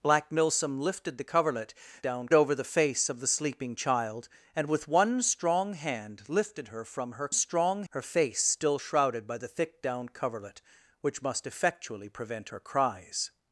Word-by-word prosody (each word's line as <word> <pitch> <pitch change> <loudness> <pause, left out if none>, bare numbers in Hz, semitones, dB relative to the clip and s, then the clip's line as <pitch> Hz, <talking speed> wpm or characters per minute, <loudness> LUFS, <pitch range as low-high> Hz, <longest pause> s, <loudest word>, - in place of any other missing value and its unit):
Black 150 0 +4
Milsom 155 -3 +2
lifted 190 +6 -3
the - - -8
coverlet, 155 -10 +1 0.3
down 125 -1 -4
it - - +1
over 150 -2 +8
the 135 -2 -4
face 150 -6 +3
of 135 -3 -7
the 135 - +4
sleeping 135 -5 -1
child, 120 -4 -1 0.3
and 155 -2 -1
with 155 0 -1
one 210 +10 +5
strong 195 -4 +2
hand 110 - -7
lifted 210 - -1
her 115 +1 -10
from 120 +2 -7
her 145 +2 -6
strong, 180 +4 +2
her - - -7
face 465 -1 +2
still 150 - +3
shrouded 135 -7 +1
by 120 +1 -7
the 125 - -8
thick 165 -1 -4
down 125 -1 -4
coverlet, 110 -6 -7 0.4
which - - -3
must - - -2
effectually 120 - -2
prevent 115 -1 -9
her - - -11
cries. 125 -10 -1
145 Hz, 175 wpm, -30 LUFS, 120-165 Hz, 0.4 s, over